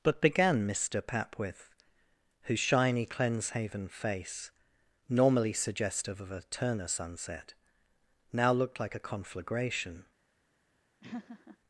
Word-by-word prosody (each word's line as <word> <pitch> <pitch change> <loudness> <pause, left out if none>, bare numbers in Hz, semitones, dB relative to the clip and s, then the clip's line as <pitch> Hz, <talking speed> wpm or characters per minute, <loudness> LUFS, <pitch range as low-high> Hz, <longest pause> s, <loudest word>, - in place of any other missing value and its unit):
"But" 155 - +3
began 155 - +5
Mister 100 -1 0
Papwith, - - -5 0.7
whose 110 - 0
shiny 120 +2 +4
cleanshaven 110 -4 -2
face, 95 -4 -5 0.6
normally 125 -3 +5
suggestive 100 -2 -2
of 95 -1 -12
a 95 -2 -8
Turner 120 -9 -3
sunset, 85 0 -5 0.8
now 120 +1 +5
looked 130 0 0
like 110 -3 -5
a - - -7
conflagration. 95 -2 -5
110 Hz, 95 wpm, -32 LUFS, 95-125 Hz, 0.8 s, began